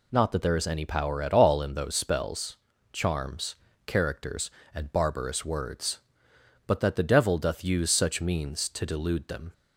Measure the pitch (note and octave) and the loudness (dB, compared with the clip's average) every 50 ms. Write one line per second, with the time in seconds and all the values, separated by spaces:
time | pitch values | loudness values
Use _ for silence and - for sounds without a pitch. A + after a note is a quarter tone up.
0 | _ _ B2+ B2 A2+ G#2 - F2+ - E2+ E2+ E2 - E2 E2 D#2 D#2 - - D2 | _ _ 2 2 4 4 2 0 2 2 2 2 0 -2 -4 -4 -4 -2 -2 -2
1 | D2 D2 D2 C#2+ C#2+ C#2+ - A#2 A#2+ D#2+ D2 D2 D2 C#2+ C2+ C#2+ C#2 C#2 - - | -2 -2 -2 -4 -2 4 6 8 8 8 6 2 0 -4 -4 -6 -6 -4 -4 -6
2 | - - D#2+ C2 A#1 G1+ - - - - - _ _ _ _ _ _ _ - - | -2 -2 -2 -2 -2 -6 -8 -8 -10 -10 -12 _ _ _ _ _ _ _ -6 -2
3 | - F#2 D#2 C#2+ C2 C2+ C#2+ D#2 - - - _ _ _ _ _ _ - - G2+ | 0 0 0 0 -4 -6 -8 -8 -10 -10 -10 _ _ _ _ _ _ -2 0 0
4 | E2+ D2 C#2+ - - B1+ - - - - _ - - - - E2 D#2 C#2+ - F2+ | 0 0 -2 -6 -8 -10 -6 -6 -8 -10 _ -20 -20 -12 -10 -8 -8 -2 0 0
5 | D#2+ D2+ D2 C2+ B1+ B1+ - - - D#2 D#2+ D2 C2 A#1+ C2+ - - - - - | 0 0 -2 -4 -6 -4 -6 -6 -4 -4 -4 -4 -4 -6 -8 -6 -6 -6 -6 -8
6 | _ _ _ _ _ _ _ _ _ _ _ _ _ - G2+ - - G2 - - | _ _ _ _ _ _ _ _ _ _ _ _ _ -2 0 2 2 2 2 2
7 | F2 D#2+ A2+ C#3+ A#2+ G2+ F2 D#2+ D#2 E2 E2+ - - F#2 F#2 F2 E2 D#2+ - - | 2 6 6 6 6 4 0 2 2 -2 -2 0 -2 0 0 2 2 2 2 2
8 | F#2 D#2+ - - E2+ F2 F2+ D#2+ D2 C#2+ D2 - - - _ - - D#2 D#2+ D2+ | 2 0 0 -2 -2 0 0 -2 -2 -4 -6 -6 -6 -6 _ -8 -6 -4 -4 -4
9 | D#2 F2 E2+ D#2+ - - - - D#2 E2+ - _ _ _ _ | -2 0 -2 -2 -4 -8 -12 -12 -12 -14 -16 _ _ _ _